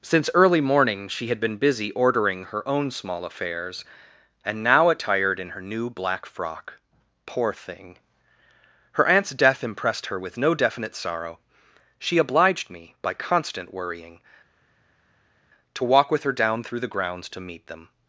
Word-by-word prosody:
Since 165 Hz, -3 st, +2 dB
early 175 Hz, -2 st, +7 dB
morning 135 Hz, -8 st, +2 dB
she 115 Hz, +5 st, -5 dB
had 120 Hz, -2 st, -2 dB
been 110 Hz, -1 st, -2 dB
busy 110 Hz, -6 st, +1 dB
ordering 105 Hz, -7 st, +1 dB
her 105 Hz, +3 st, -7 dB
own 140 Hz, 0 st, -1 dB
small 90 Hz, -8 st, -7 dB
affairs; 85 Hz, +1 st, -7 dB, 0.6 s
and 105 Hz, +2 st, -5 dB
now 160 Hz, +8 st, +7 dB
attired 95 Hz, -, +1 dB
in 90 Hz, -1 st, -9 dB
her 90 Hz, +3 st, -11 dB
new 110 Hz, +5 st, -6 dB
black 95 Hz, -4 st, -4 dB
frock, -, -, -10 dB, 0.5 s
poor -, -, -2 dB
thing! 90 Hz, -2 st, -16 dB, 0.9 s
her -, -, +4 dB
aunt's 195 Hz, +2 st, +5 dB
death 135 Hz, 0 st, +4 dB
impressed 110 Hz, -4 st, -3 dB
her -, -, -5 dB
with 95 Hz, +5 st, -10 dB
no 155 Hz, +5 st, +3 dB
definite 115 Hz, -8 st, -1 dB
sorrow, 85 Hz, -1 st, -7 dB, 0.6 s
she 175 Hz, -, 0 dB
obliged 165 Hz, +4 st, +4 dB
me, 85 Hz, -1 st, -19 dB
by -, -, -2 dB
constant -, -, -3 dB
worrying, 85 Hz, -2 st, -9 dB, 1.5 s
to -, -, -5 dB
walk 135 Hz, +4 st, +5 dB
with 150 Hz, -, +1 dB
her 140 Hz, -2 st, 0 dB
down 110 Hz, -2 st, 0 dB
through 120 Hz, +1 st, -8 dB
the 125 Hz, -, -6 dB
grounds 90 Hz, -2 st, -4 dB
to -, -, -12 dB
meet 90 Hz, -3 st, -14 dB
them. 80 Hz, 0 st, -16 dB
110 Hz, 160 wpm, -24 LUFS, 95-135 Hz, 1.5 s, early